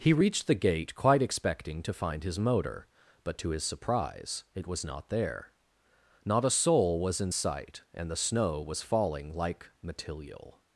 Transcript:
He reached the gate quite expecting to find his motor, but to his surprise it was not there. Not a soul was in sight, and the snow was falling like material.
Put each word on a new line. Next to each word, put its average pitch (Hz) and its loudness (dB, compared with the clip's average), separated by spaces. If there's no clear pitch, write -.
He 160 6
reached 170 4
the 147 6
gate 85 0
quite 135 6
expecting 80 -2
to - -4
find 78 -4
his 87 -2
motor, 101 0
but 85 -4
to 85 -4
his 80 -2
surprise - -4
it 92 -6
was 87 -4
not 71 -8
there. 98 -4
Not 107 4
a 131 2
soul 101 4
was 90 0
in 95 0
sight, - -4
and 85 -8
the 80 -4
snow 87 0
was 76 -6
falling 78 -2
like 85 -4
material. - -12